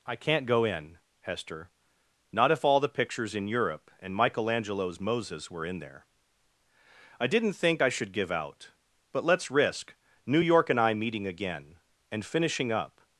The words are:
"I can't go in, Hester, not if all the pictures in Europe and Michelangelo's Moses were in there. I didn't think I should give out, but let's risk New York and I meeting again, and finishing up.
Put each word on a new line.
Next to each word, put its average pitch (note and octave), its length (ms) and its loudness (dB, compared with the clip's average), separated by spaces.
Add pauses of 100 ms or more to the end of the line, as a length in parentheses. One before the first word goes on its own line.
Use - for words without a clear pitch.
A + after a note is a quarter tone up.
"I A#2+ 100 -6
can't D3+ 300 0
go A#2 180 6
in, E2+ 340 -2 (240)
Hester, E2 480 -8 (640)
not A#2+ 200 4
if D3+ 140 0
all C#3 140 6
the C#3 100 2
pictures A2+ 460 -2
in G2+ 120 -2
Europe G#2 520 -2
and F#2+ 160 -10
Michelangelo's G#2 880 -2
Moses G2 500 -6
were E2 140 -8
in F2+ 140 -6
there. C#2+ 280 -16 (1120)
I B2 80 0
didn't G#3+ 260 0
think E3 300 0
I C3 80 4
should A2 220 -4
give F#2+ 200 -2
out, D#2 380 -6 (420)
but B2+ 140 -4
let's F3+ 240 2
risk B2+ 460 0 (300)
New C#3 140 2
York E3 320 4
and B2 100 2
I A2+ 140 4
meeting G#2+ 320 -4
again, E2+ 520 -6 (340)
and A2 140 -6
finishing D3 460 -2
up. F2 280 -4 (200)